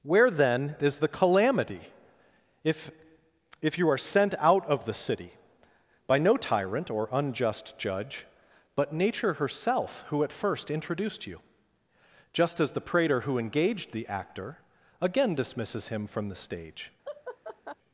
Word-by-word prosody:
Where 210 - +7
then 145 0 +2
is 145 -1 +2
the 155 +2 +2
calamity, 190 - +3 0.8
if 160 -1 -2 0.7
if 155 0 0
you 175 -2 +3
are - - +3
sent 200 +6 +3
out 170 +4 +6
of 145 -2 0
the - - -3
city, 90 0 -5 0.7
by 130 - +6
no 190 +11 +6
tyrant 110 - -2
or 110 0 -2
unjust 135 -2 -2
judge, - - -5 0.5
but 145 +2 -1
Nature 195 +8 +1
herself - - -2
who 150 0 +1
at 145 - -5
first 200 -7 -3
introduced 170 +7 -4
you, 90 -5 -13 0.9
just 170 0 +2
as 155 -5 +1
the - - -3
praetor 165 -8 +2
who 135 -1 -1
engaged 155 - -1
the 110 0 -7
actor 95 -2 -9 0.4
again 185 +3 +2
dismisses 125 -5 -5
him 110 -2 -5
from 105 0 -6
the 95 - -12
stage? 80 -3 -10
150 Hz, 140 wpm, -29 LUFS, 120-175 Hz, 0.9 s, Where